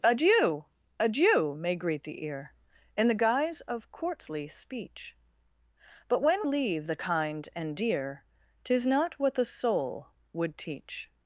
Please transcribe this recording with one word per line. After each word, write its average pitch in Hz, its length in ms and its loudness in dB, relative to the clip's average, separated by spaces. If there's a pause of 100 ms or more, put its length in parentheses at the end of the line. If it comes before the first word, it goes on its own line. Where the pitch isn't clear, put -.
"Adieu! 240 600 4 (340)
adieu!" 233 560 4
may 170 200 -2
greet 165 300 -2
the - 200 -10
ear, 143 300 -10 (420)
In 220 100 4
the 240 60 4
guise 247 480 2
of - 300 -8
courtly 156 560 -6
speech: - 680 -12 (920)
But - 160 2
when 349 240 2
leave 240 440 -2
the 160 100 -2
kind 156 580 -2
and 156 220 -6
dear, 147 480 -2 (400)
'Tis 247 200 2
not 277 320 2
what 269 180 0
the 254 100 2
soul 185 640 -2 (240)
would 165 240 -2
teach. - 520 -10 (160)